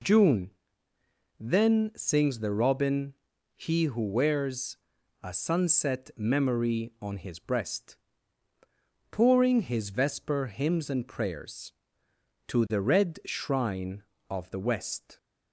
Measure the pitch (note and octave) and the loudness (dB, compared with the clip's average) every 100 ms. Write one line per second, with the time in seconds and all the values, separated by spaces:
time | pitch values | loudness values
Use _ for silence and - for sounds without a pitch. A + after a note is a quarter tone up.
0 | - A3 G3 A2 F2+ _ _ _ _ _ | 6 6 6 4 -2 _ _ _ _ _
1 | _ _ _ _ A2+ F3+ A3 A3 G#3+ - | _ _ _ _ 0 2 4 4 0 -4
2 | - D3 D3 A#2+ G#2+ G#2 B2 C3 C#3 C#3 | 0 2 2 0 -2 2 2 2 0 0
3 | C#3 - _ _ _ _ - E3 D#3+ A#2+ | -4 -12 _ _ _ _ -2 0 0 0
4 | G#2+ G2+ D3+ D3 C#3 B2+ - - _ _ | -2 0 0 0 -4 -6 -10 -14 _ _
5 | _ _ F#2 - - F3 F3+ - C#3+ C3 | _ _ -12 -8 -2 0 2 2 0 -2
6 | - - G#2+ C#3 C3+ A#2+ A#2+ A2+ A2+ _ | -6 -4 0 2 2 2 2 0 -4 _
7 | G#2 G2 F#2 E2+ - B2 G2+ - - - | -8 -6 -8 -12 -4 -4 -2 -10 -12 -20
8 | _ _ _ _ _ _ _ _ _ _ | _ _ _ _ _ _ _ _ _ _
9 | _ - B3 B3+ B3+ B3 C3 A#2+ G2+ G2 | _ 2 4 6 4 2 2 -4 -2 0
10 | C#3+ - - C#3+ C3 - D3 F3 D3 C3 | -2 -2 -4 -4 -4 -2 0 0 0 -4
11 | B2+ - G#2 D2+ - - - _ _ _ | -4 -4 -4 -4 -10 -16 -18 _ _ _
12 | _ _ _ _ - A#2+ A2+ G#2 G2 F3+ | _ _ _ _ -2 0 2 0 2 2
13 | F#3 D#3 - - - C3+ A#2 F#2+ F#2 G2 | 2 -4 -10 -10 -2 0 0 -2 -4 -8
14 | _ _ _ F#2+ F#2 G2 G#2+ G#2+ - - | _ _ _ -8 -6 -4 -2 -2 -4 -12
15 | _ - _ _ _ | _ -20 _ _ _